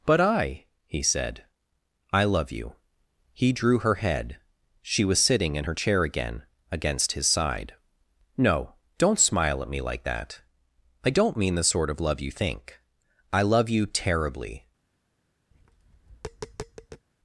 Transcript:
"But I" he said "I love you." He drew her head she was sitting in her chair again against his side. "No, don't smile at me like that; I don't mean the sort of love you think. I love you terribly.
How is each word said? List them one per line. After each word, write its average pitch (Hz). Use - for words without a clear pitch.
"But 156
I" 175
he 71
said 62
"I 98
love 95
you." 57
He 127
drew 120
her 110
head 65
she -
was 95
sitting 92
in 73
her 80
chair 95
again 58
against 76
his 71
side. 64
"No, 95
don't 202
smile 76
at 65
me 69
like 62
that; 57
I -
don't 170
mean 95
the 82
sort 80
of 73
love 76
you 67
think. -
I 101
love 113
you 110
terribly. 69